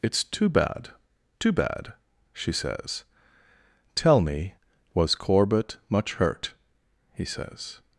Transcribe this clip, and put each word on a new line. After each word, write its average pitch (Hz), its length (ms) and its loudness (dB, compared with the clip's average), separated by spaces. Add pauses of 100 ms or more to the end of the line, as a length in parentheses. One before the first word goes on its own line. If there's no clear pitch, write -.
'It's - 200 -2
too - 260 0
bad, - 400 0 (500)
too 226 120 2
bad.' - 420 -4 (400)
she - 180 -6
says. - 520 -6 (920)
'Tell 147 260 6
me, 78 340 -4 (380)
was 82 220 2
Corbett 101 640 2 (120)
much 104 260 0
hurt?' - 380 -2 (600)
he 85 120 -6
says." - 560 -12 (160)